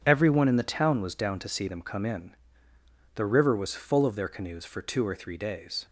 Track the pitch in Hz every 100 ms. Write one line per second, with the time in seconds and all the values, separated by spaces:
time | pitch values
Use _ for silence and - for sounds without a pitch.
0 | 147 143 160 147 139 123 - - 156 131
1 | 92 - 104 95 - - 98 87 - 101
2 | 107 101 90 - _ _ _ - _ _
3 | _ - 104 127 143 107 95 - - 143
4 | 139 101 95 - 90 85 - - - 135
5 | 107 92 - 85 104 90 - - -